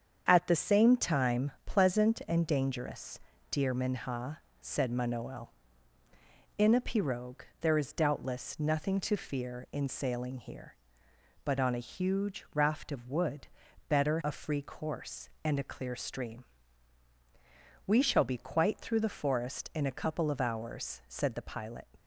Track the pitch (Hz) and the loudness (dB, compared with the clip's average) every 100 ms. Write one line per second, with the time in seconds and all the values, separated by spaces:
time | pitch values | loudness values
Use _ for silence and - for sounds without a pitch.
0 | _ _ - 180 - 170 - 202 233 247 | _ _ 6 6 6 0 4 6 6 6
1 | - 147 127 120 143 - - - 185 208 | 2 2 2 0 -2 -6 0 4 4 6
2 | 214 226 - 165 165 139 135 127 123 - | 2 2 0 0 2 2 2 -2 -6 -10
3 | - - - _ _ 143 135 127 127 123 | -14 -16 -20 _ _ 0 0 2 0 -2
4 | - 120 127 156 _ _ - - 127 123 | -4 -6 -6 -10 _ _ -6 -2 0 0
5 | 120 120 123 127 117 _ _ _ _ _ | 0 -2 -6 -10 -12 _ _ _ _ _
6 | _ - - - _ - 214 240 - 226 | _ -20 -20 -20 _ 2 4 4 2 0
7 | 151 120 123 131 - _ 160 156 143 - | 0 -2 -6 -14 -20 _ 2 4 2 2
8 | 151 147 131 127 - - 151 156 - 190 | 2 2 -2 -4 -8 -2 0 0 0 -2
9 | - 208 - 135 123 123 127 147 139 - | 0 -2 -2 -4 -4 -6 -6 -2 -2 -2
10 | 135 123 123 131 - 117 - _ _ _ | -2 -2 -4 -8 -10 -14 -14 _ _ _
11 | _ _ _ _ - 131 131 120 - - | _ _ _ _ -4 0 2 0 -6 -2
12 | 185 196 202 - - 147 147 156 - 135 | 0 0 -2 -6 -6 2 2 0 -8 -10
13 | 120 147 165 143 - - - - _ 143 | -4 -2 0 -4 -14 -20 -20 -20 _ 2
14 | 147 160 151 - - 147 139 - 156 131 | 2 0 -2 -6 -2 -4 -4 -8 -6 -6
15 | - - - - 156 143 - - 127 123 | -8 -14 -16 -6 -2 -2 -4 -6 -6 -6
16 | - - 120 117 - _ _ _ _ _ | -8 -6 -8 -8 -18 _ _ _ _ _
17 | _ _ _ - - - - - - 226 | _ _ _ -20 -20 -20 -20 -14 2 4
18 | 277 170 131 127 - - 180 - - 226 | 6 2 2 -2 -2 0 2 0 -2 0
19 | 208 - 143 127 123 - - 156 139 - | 0 -2 0 0 -2 -8 -8 -2 -2 -2
20 | 160 - 156 135 123 113 117 117 - - | -4 0 -2 0 -2 -2 -6 -8 -10 -12
21 | - - 139 123 - 120 110 120 - - | -14 -4 -2 -2 -8 -8 -8 -10 -14 -20